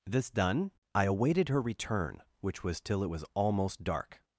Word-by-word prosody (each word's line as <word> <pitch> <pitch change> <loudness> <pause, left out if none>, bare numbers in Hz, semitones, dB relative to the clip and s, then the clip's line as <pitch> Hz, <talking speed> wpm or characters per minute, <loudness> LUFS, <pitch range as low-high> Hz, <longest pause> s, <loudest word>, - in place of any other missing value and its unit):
This 125 -1 0
done, 115 - +2 0.2
I 100 - +6
awaited 135 - +4
her 140 +1 +4
return, 110 - -2 0.2
which 95 +1 -5
was 85 -3 -3
till 100 -3 0
it 100 - -2
was 80 -2 -6
almost 100 -1 +1
dark. - - -3
105 Hz, 180 wpm, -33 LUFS, 95-125 Hz, 0.2 s, I